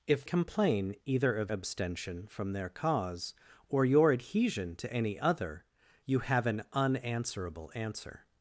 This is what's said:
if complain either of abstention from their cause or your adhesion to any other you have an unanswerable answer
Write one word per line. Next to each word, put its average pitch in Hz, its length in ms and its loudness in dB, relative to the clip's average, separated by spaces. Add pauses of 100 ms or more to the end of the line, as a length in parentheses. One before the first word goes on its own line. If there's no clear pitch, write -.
if 139 180 2
complain 156 720 0 (100)
either 131 300 2
of 107 180 -2
abstention 90 760 -4
from 98 260 -6
their 98 160 -4
cause 95 680 -2 (340)
or 135 160 4
your 143 280 8
adhesion 127 640 -2
to - 160 -8
any 113 260 -2
other 104 460 -2 (420)
you 131 140 2
have 123 260 2
an 107 260 0
unanswerable 117 1040 -2
answer - 520 -8 (160)